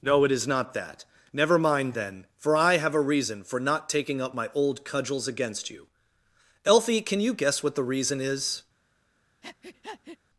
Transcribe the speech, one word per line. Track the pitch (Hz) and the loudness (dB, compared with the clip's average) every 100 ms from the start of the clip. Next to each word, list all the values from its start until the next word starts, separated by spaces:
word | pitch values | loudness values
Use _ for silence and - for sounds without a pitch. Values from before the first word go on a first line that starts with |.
'No, | 135 143 | 4 4
it | 139 | 6
is | 131 117 | 2 0
not | 131 123 | -2 -2
that.' | 110 92 - - _ _ | -6 -10 -16 -20 _ _
'Never | 139 156 170 | -2 2 4
mind, | 160 143 131 | 4 2 -2
then; | 117 101 95 90 _ | -4 -8 -10 -20 _
for | 147 156 | 0 4
I | 170 175 | 4 4
have | 156 | 2
a | 151 | 0
reason | 139 147 113 104 | 2 0 0 -8
for | 95 127 | -6 -4
not | 135 156 - | -2 -2 -2
taking | 151 139 135 | -4 -2 -4
up | 131 | -4
my | 127 113 | -6 -4
old | 147 143 131 | 0 0 -2
cudgels | - 143 131 139 123 | -6 -6 -4 -6 -6
against | 123 120 101 - | -4 -6 -6 -12
you, | 104 - _ _ _ _ _ _ _ | -16 -20 _ _ _ _ _ _ _
Elfie. | - 226 226 220 | 6 6 6 0
Can | 214 202 | 0 0
you | 226 | 0
guess | 226 143 139 | 2 0 2
what | 147 | -2
the | 143 | -2
reason | 127 135 131 135 | -2 -2 -2 -2
is? | 135 135 135 - _ _ _ _ _ _ _ _ 320 - 359 - 466 415 - 339 _ | -4 -4 -4 -8 _ _ _ _ _ _ _ _ -20 -20 -20 -18 -16 -16 -18 -20 _